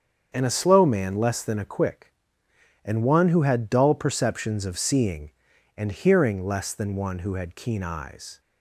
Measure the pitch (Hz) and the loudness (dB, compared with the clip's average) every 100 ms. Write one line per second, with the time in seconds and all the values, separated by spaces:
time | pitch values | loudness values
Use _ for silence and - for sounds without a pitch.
0 | _ _ _ 127 131 - 175 190 170 104 | _ _ _ -4 -2 0 6 6 6 2
1 | 95 101 117 - - 107 98 - 135 - | 0 0 0 -2 -4 -6 -6 -2 -2 -4
2 | _ _ _ _ _ _ _ _ - 110 | _ _ _ _ _ _ _ _ -6 -2
3 | 117 160 180 170 139 123 110 123 143 147 | 2 4 4 4 2 0 2 4 4 2
4 | 139 - 117 - 113 107 98 87 - 139 | -2 0 -2 -2 -6 -4 -4 -6 -2 0
5 | 110 78 73 _ _ _ _ - 104 - | 0 -4 -12 _ _ _ _ -8 -8 0
6 | 180 190 131 98 92 98 - - 101 98 | 2 4 4 0 -4 -4 -6 -6 -4 -4
7 | 98 90 98 92 87 - 123 110 87 82 | -4 -4 -6 -6 -8 -8 -6 -4 -4 -6
8 | 65 - - - _ _ | -10 -16 -20 -20 _ _